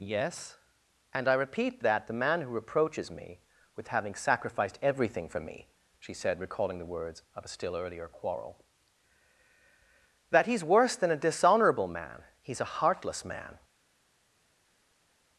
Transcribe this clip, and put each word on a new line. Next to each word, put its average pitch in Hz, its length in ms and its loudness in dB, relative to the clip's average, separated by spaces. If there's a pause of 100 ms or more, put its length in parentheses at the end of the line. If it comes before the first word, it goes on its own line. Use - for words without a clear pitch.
"Yes, 104 540 -4 (560)
and 131 140 2
I 131 80 8
repeat 220 480 -2
that 107 240 2
the 117 60 -6
man 143 280 0
who 135 60 -8
reproaches 120 640 0
me 87 300 -14 (340)
with - 140 -12
having 104 260 -2
sacrificed 113 640 -2
everything 123 480 0
for 87 100 -6
me," - 300 -12 (300)
she - 160 -14
said, 90 240 -2
recalling 92 400 -6
the 85 120 -10
words 82 300 -8 (120)
of 101 100 -14
a - 40 -16
still - 280 -8
earlier 87 320 -8
quarrel, - 560 -8 (1700)
"that 165 160 8
he's 226 180 0
worse 220 320 6
than 175 140 0
a 156 80 2
dishonorable 165 680 4
man, 82 380 -10 (160)
he's 123 220 -8
a - 180 -6
heartless 160 460 0
man." - 320 -10 (1800)